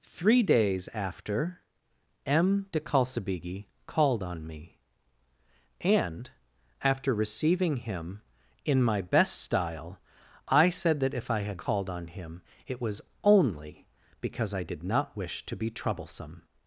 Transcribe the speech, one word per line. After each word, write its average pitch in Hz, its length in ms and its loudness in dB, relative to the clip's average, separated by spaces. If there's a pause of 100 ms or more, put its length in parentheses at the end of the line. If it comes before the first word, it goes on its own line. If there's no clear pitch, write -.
Three 226 400 4
days 107 500 4
after, 107 680 -4 (640)
M. 190 460 2
de 160 80 -2
Calsabigi 95 840 -2 (220)
called 135 360 2
on 85 220 -6
me; 80 320 -12 (1000)
and 120 500 0 (520)
after 135 320 2
receiving 156 640 2
him 95 440 -6 (440)
in 131 180 4
my 107 180 2
best 151 400 2
style 85 580 -4 (480)
I 156 220 6
said 165 300 0
that 131 140 0
if 127 180 -4
I 107 100 0
had 101 200 -6
called 98 320 -2
on 87 160 -6
him 82 360 -10 (240)
it 127 140 -6
was 110 220 -4 (200)
only 104 640 4 (340)
because 101 340 -2
I 92 100 -2
did 80 200 -6
not 113 340 -2
wish - 300 -6
to - 100 -6
be 110 140 -4
troublesome. 87 720 -6 (240)